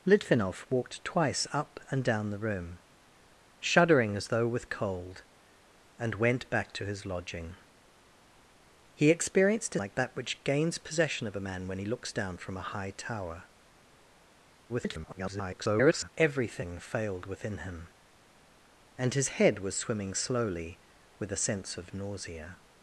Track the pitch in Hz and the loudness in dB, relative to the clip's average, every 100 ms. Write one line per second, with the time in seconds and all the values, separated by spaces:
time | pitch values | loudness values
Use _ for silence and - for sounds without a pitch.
0 | - 202 - 135 95 - - 127 - - | 8 6 8 4 4 -2 0 0 0 -8
1 | - 175 143 95 - 143 151 - - 135 | -2 2 2 0 -2 -2 -4 -12 -4 0
2 | 127 107 104 101 110 98 87 90 - - | 2 2 0 -2 -2 -2 -6 -12 -18 -20
3 | - - - - - - - 180 170 147 | -20 -20 -20 -20 -20 -6 4 6 8 8
4 | 110 101 - 117 117 117 - - 107 92 | 6 0 0 2 2 0 -4 -4 -2 -2
5 | 92 90 - - - - - - - - | -8 -14 -20 -20 -20 -20 -20 -20 -20 -4
6 | 117 101 117 123 - 117 98 - 101 101 | -4 2 4 4 0 -2 -2 -6 -6 -6
7 | 98 90 87 87 82 90 - - - - | -4 -6 -6 -10 -10 -14 -20 -20 -20 -20
8 | - - - - - - - - - - | -20 -20 -20 -20 -20 -20 -20 -20 -20 4
9 | 151 165 - 190 196 214 - 165 101 - | 6 6 2 4 4 2 -2 -4 -4 -2
10 | 123 - 117 - - 143 165 - - 160 | -4 -4 -8 -4 0 2 0 -2 -6 0
11 | 156 - 113 101 98 92 92 95 101 123 | 0 0 -4 -4 -4 -6 -6 -4 -4 -4
12 | - - 95 90 - 92 90 104 98 - | -4 -4 -4 -6 -8 -8 -6 -6 -6 -8
13 | - 113 90 82 - - - - - - | -8 -6 -6 -10 -16 -20 -20 -20 -20 -20
14 | - - - - - - - 117 101 82 | -20 -20 -20 -20 -20 -20 -6 -4 -4 -8
15 | 80 - 92 101 95 92 113 107 139 - | -10 -8 -6 -4 -6 -4 2 6 6 4
16 | - - 160 135 110 - 87 87 - 120 | -6 2 2 2 -4 -4 -8 -8 -6 -4
17 | 107 92 95 95 110 95 92 85 82 - | -2 -4 -8 -8 -6 -6 -8 -10 -14 -20
18 | - - - - - - - - - - | -20 -20 -20 -20 -20 -20 -20 -20 -20 -2
19 | 127 135 131 - 196 104 95 - - 107 | 0 0 -2 6 6 6 -4 -4 -4 -4
20 | 98 92 - 123 113 85 82 90 - - | -2 -4 -2 0 0 -2 -6 -12 -20 -20
21 | - - 98 98 - 101 92 - 87 98 | -20 -10 -6 -2 -2 -2 -6 -10 -8 -8
22 | 98 101 - 82 82 90 - - | -6 -8 -10 -10 -12 -16 -20 -20